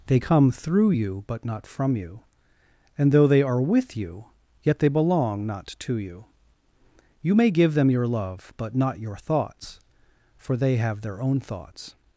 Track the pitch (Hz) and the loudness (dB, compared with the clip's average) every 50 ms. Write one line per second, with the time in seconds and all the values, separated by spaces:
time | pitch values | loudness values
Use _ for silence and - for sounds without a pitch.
0 | _ - 135 123 - - 170 151 139 131 120 - - 151 170 202 220 214 175 117 | _ 0 0 0 2 2 4 4 4 4 2 -2 -6 -2 0 2 2 2 2 0
1 | 107 98 95 98 98 - 113 113 - 117 110 107 - - - - 135 135 131 107 | -2 -4 -6 -10 -10 -10 -12 -10 -8 -10 -10 -10 -12 -14 -8 -4 -2 -2 -2 -2
2 | 90 82 92 110 _ _ _ _ _ _ _ _ _ _ _ _ _ _ _ - | -4 -10 -14 -20 _ _ _ _ _ _ _ _ _ _ _ _ _ _ _ 0
3 | 143 143 139 147 147 139 143 139 139 131 123 123 127 151 220 262 254 - - 113 | 2 4 6 6 6 6 6 4 4 2 0 -2 0 2 2 0 0 -2 -8 -8
4 | 101 85 85 101 110 _ _ _ _ _ _ _ _ 151 147 - 156 147 139 156 | -8 -8 -10 -16 -18 _ _ _ _ _ _ _ _ -2 0 2 0 2 2 2
5 | 156 170 180 165 131 110 101 101 104 110 104 95 - - - _ - - 123 110 | 0 2 2 0 0 -2 -2 -4 -6 -6 -8 -10 -12 -16 -18 _ -8 -6 -6 -6
6 | 101 92 87 92 110 _ _ _ _ _ _ _ _ _ _ _ _ _ _ _ | -6 -8 -12 -16 -20 _ _ _ _ _ _ _ _ _ _ _ _ _ _ _
7 | _ _ _ _ - 160 208 220 233 233 170 165 170 160 147 147 135 135 127 123 | _ _ _ _ -2 2 4 4 4 4 4 4 2 4 4 2 2 4 2 2
8 | 123 117 120 110 101 92 92 95 - - _ - 113 110 113 131 131 131 117 - | 0 -2 -2 -4 -4 -6 -10 -14 -18 -20 _ -12 -10 -4 -2 -2 -2 -2 -2 -8
9 | 110 107 98 95 - - 156 147 113 - _ _ - - - - _ _ _ _ | -10 -12 -12 -12 -6 -2 -2 -2 -2 -4 _ _ -18 -18 -18 -20 _ _ _ _
10 | _ _ _ _ _ _ _ _ - - 131 117 139 131 131 113 117 113 107 104 | _ _ _ _ _ _ _ _ -4 -4 -2 0 2 0 2 0 0 -2 -4 -6
11 | 110 110 95 95 131 135 135 135 - - 110 90 - - _ - - - _ _ | -10 -12 -8 -4 -2 0 0 0 -2 -6 -12 -12 -12 -16 _ -18 -20 -20 _ _
12 | _ _ _ | _ _ _